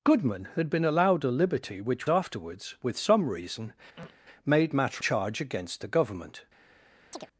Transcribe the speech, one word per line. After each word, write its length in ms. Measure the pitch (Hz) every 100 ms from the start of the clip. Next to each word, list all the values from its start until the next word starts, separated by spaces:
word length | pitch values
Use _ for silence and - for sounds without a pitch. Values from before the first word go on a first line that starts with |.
Goodman 420 | - 294 139 98 95
had 120 | - 160
been 160 | 165
allowed 400 | 165 156 190 175
a 60 | 135
liberty 500 | 123 185 131 - 98
which 300 | 107 123 147
afterwards, 680 | 175 175 107 82 92 - -
with 160 | 123 -
some 300 | - 214 151
reason, 420 | 87 87 - 113 - - - - _ - - -
made 260 | 151 160
matter 320 | 143 127 -
charge 400 | - 117 98 110
against 400 | 147 98 87 -
the 80 | 95
government. 560 | 165 127 92 78 - _ _ _ _ _ _ _ - -